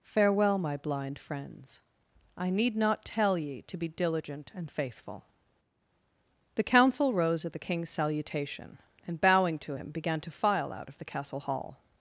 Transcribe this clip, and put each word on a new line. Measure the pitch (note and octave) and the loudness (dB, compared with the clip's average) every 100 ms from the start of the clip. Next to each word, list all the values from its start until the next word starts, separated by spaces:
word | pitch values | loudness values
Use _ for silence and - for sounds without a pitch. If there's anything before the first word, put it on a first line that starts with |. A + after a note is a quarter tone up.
Farewell, | - G#3+ G3+ G3+ G3+ G3 | -2 4 4 6 4 4
my | D#3+ C#3+ | 0 -2
blind | D3+ C#3 C3+ C#3+ | -2 -2 -2 -6
friends! | - C#3+ C#3 - C3 - _ _ _ _ _ | -8 -8 -8 -14 -18 -20 _ _ _ _ _
I | - F3+ | -4 0
need | F#3 A#3+ | 2 2
not | G#3+ G#3+ G#3+ | 4 2 2
tell | - A3+ G#3 F3+ | -2 2 2 2
ye | D3 B2+ | -2 -6
to | - E3+ | -8 -4
be | E3 | -6
diligent | - F3 D#3+ D3+ C#3+ D3 | 0 0 0 -4 -10 -10
and | F#3 D#3 | -10 -6
faithful.' | - C3+ - - - _ _ _ _ _ _ _ _ _ _ _ _ _ | -4 -4 -6 -12 -12 _ _ _ _ _ _ _ _ _ _ _ _ _
The | - | -4
council | G#3 B3 C4 - C#4 | 4 6 6 4 2
rose | G3 E3 E3 | 4 2 2
at | E3 | -2
the | D#3 | -8
King's | - E3+ E3+ | -4 -4 -2
salutation, | - D3+ D3+ D3 D3+ C#3+ - - - _ _ - | -2 0 0 -4 -4 -6 -8 -14 -20 _ _ -10
and | E3 | 2
bowing | F#3+ F#3+ F#3 D#3 | 6 6 4 -2
to | - | -6
him | C3+ - | -8 -8
began | D#3 E3 D#3+ | -4 -2 -2
to | D#3+ | -6
file | - G#3 F#3 C#3 | 0 2 2 -2
out | G2 - | -8 -12
of | - | -14
the | |
Castle | - D3 C3+ C#3 | -8 -6 -6 -6
hall. | C#3 C3 - - _ _ | -4 -4 -6 -14 _ _